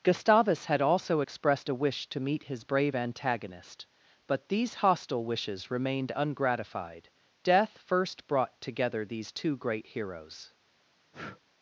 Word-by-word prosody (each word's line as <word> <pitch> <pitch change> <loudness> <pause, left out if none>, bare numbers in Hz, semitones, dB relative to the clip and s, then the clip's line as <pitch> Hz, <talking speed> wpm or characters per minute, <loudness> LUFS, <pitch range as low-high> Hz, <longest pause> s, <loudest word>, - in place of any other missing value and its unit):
Gustavus 200 0 +5
had 145 -3 +2
also 165 +1 +3
expressed 140 0 0
a 140 - +1
wish 140 0 -1
to 145 - -4
meet 145 +3 -2
his 130 -5 -8
brave 140 +3 +1
antagonist, 120 -6 -4 0.4
but 140 - -2
these 220 +4 0
hostile 175 - +2
wishes 105 -4 -4
remained 130 0 -1
ungratified; 120 - -2 0.4
death 195 +4 +5
first 185 0 -1
brought 130 -4 0
together 120 -4 -2
these 110 +1 -8
two 160 -4 -2
great 110 -4 -4
heroes. 90 -9 -10
135 Hz, 130 wpm, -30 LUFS, 115-150 Hz, 0.4 s, Gustavus